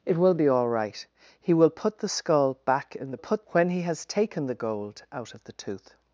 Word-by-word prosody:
"It 185 - 0
will 185 +2 +5
be 160 -4 +2
all 125 -3 +3
right. 110 -3 -3 0.3
He 175 - +1
will 165 -1 +7
put 215 +7 -4
the 210 - -4
skull 140 -7 +2
back 130 +1 -1
in 130 +1 -10
the 125 - -9
put, 215 - -4
when 175 0 +3
he 180 0 -2
has 165 -3 -4
taken 205 -7 -2
the 125 -2 -6
gold 105 -3 -7
out - - -11
of - - -22
the - - -17
tooth." - - -12
155 Hz, 235 wpm, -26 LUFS, 125-180 Hz, 0.3 s, will